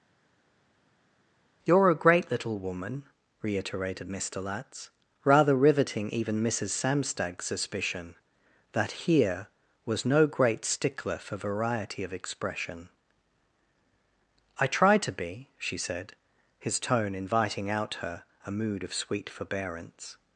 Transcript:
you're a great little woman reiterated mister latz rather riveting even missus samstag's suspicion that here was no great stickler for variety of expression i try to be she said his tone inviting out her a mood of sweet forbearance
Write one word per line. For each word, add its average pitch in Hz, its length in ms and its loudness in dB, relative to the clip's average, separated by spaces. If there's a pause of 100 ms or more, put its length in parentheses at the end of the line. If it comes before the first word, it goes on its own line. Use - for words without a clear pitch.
(1600)
you're 185 280 8
a 151 140 0
great 170 260 6
little 113 260 -2
woman 95 460 -6 (400)
reiterated 95 640 -4
mister 95 320 -6
latz 98 480 -8 (340)
rather 139 320 8
riveting 131 540 4
even 110 320 -2
missus 110 320 -2
samstag's 131 720 -2
suspicion 90 720 -6 (560)
that - 340 -2
here 107 420 2 (380)
was 110 180 -2
no 147 220 6
great 131 400 0
stickler - 540 -4
for - 180 -10
variety 104 640 -4
of 90 120 -8
expression 90 760 -8 (1700)
i 135 80 2
try 196 320 4
to 202 140 -2
be 95 380 -10 (100)
she - 180 -8
said 87 380 -8 (420)
his - 220 -4
tone 107 340 0
inviting 101 560 0
out 107 320 -2
her 85 220 -8 (200)
a - 60 -10
mood 101 340 -2
of 90 80 -10
sweet - 380 -6
forbearance 95 880 -8 (180)